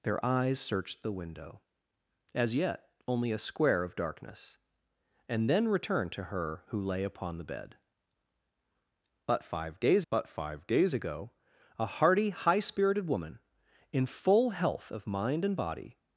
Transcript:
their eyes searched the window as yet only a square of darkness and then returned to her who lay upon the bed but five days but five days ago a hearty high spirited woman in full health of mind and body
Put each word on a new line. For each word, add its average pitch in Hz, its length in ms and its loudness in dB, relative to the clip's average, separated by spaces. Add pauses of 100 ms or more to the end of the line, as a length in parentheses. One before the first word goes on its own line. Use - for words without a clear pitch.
their 107 220 -2
eyes 131 340 2
searched - 440 -4
the 110 80 -2
window 82 500 -8 (720)
as 120 220 0
yet 151 380 -2 (140)
only 120 240 0
a 107 60 0
square 107 460 2
of 87 120 -6
darkness - 640 -8 (720)
and 113 200 2
then 208 180 2
returned 175 460 -2
to 92 120 -8
her 82 420 -4
who 104 140 -2
lay 95 220 -2
upon 90 340 -6
the 85 80 -10
bed 55 320 -10 (1500)
but - 180 2
five 80 340 -6
days 165 320 4
but - 200 -2
five 76 360 -8
days 156 280 2
ago 90 360 -4 (480)
a 113 80 0
hearty 185 460 4
high 175 280 2
spirited 196 480 0
woman 90 320 -2 (540)
in 131 120 4
full 214 440 4
health 175 420 -2
of 104 160 -8
mind 113 380 0
and 202 100 0
body 85 440 -4 (180)